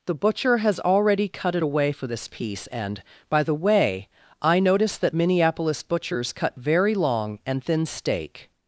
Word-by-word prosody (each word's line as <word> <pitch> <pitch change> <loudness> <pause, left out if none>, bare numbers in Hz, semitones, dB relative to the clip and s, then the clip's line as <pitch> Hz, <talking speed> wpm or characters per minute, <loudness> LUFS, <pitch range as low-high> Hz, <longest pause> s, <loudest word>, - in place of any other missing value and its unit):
The 175 - -2
butcher 220 - +2
has 215 -4 +1
already 205 +2 +3
cut 180 -1 -3
it 175 - 0
away 145 -1 +1
for 140 -2 -8
this 115 -1 -6
piece, 105 -4 -8
and, 105 -5 -7 0.3
by 150 0 +3
the 155 0 -1
way, 155 - +2 0.3
I 165 +4 +4
notice 195 +3 +3
that - - -1
Minneapolis 165 -3 +1
butchers 120 -8 -3
cut - - -3
very 175 - +2
long 115 - -1
and 130 0 -3
thin 160 +2 0
steak. - - -5
160 Hz, 175 wpm, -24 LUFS, 130-195 Hz, 0.3 s, I